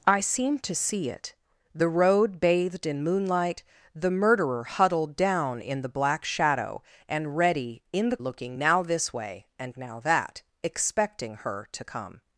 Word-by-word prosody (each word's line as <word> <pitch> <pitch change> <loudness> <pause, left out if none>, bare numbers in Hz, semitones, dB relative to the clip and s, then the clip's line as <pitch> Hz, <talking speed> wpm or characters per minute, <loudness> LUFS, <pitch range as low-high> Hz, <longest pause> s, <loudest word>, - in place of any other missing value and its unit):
I 195 +1 +7
seemed 260 +7 0
to 185 - -3
see 175 - 0
it: - - -11 0.4
the 165 +1 +3
road 185 +3 +4
bathed 180 +1 +2
in 145 -2 -3
moonlight, 180 0 0 0.3
the 180 +3 -1
murderer 185 - +3
huddled 160 - +1
down 170 -10 0
in 135 +5 -5
the 130 - -6
black 140 +4 0
shadow, 150 -5 0 0.3
and 155 -1 -4
Reddy 140 -10 +1
in 205 +6 +1
the 250 - -1
looking 125 - -8
now 155 +6 +4
this 170 -2 -1
way - - -9
and 125 -2 -10
now 125 -3 -11
that, 165 +5 +1 0.2
expecting 170 - -1
her 100 0 -7
to - - -9
come. - - -11
165 Hz, 160 wpm, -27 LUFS, 135-185 Hz, 0.4 s, I